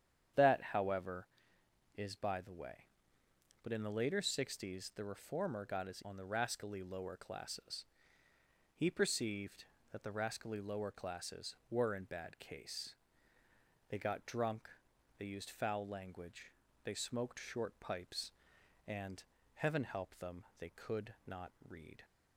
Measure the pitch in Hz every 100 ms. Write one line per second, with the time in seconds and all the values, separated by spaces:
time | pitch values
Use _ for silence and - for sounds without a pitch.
0 | _ _ _ - 139 - - 107 98 95
1 | 92 90 - _ _ _ _ _ _ -
2 | 101 101 104 92 95 87 65 50 - _
3 | _ _ _ _ _ - 113 113 107 107
4 | 127 196 - - 135 - 98 92 - -
5 | 101 98 - 151 196 107 98 95 95 92
6 | 101 95 95 110 120 - 104 101 90 95
7 | 92 90 - - - - - - - _
8 | - - - - _ _ _ _ 165 -
9 | 202 - 113 101 101 - - - - 104
10 | 107 104 110 - 117 107 101 104 101 -
11 | 92 87 - 87 87 - - 117 117 98
12 | 95 87 80 - - 73 - - - -
13 | _ _ - - - - _ _ _ 104
14 | 104 101 - 117 113 110 - - _ _
15 | _ - 101 98 - - 113 104 101 98
16 | 92 92 87 - - _ _ _ - 104
17 | - 120 120 - - 123 113 - - 92
18 | 87 - - _ - - - - - 104
19 | 95 92 - _ _ - 156 151 120 98
20 | 92 - 90 87 - - 85 - - 110
21 | 107 - - 92 90 _ - 85 78 -
22 | - _ _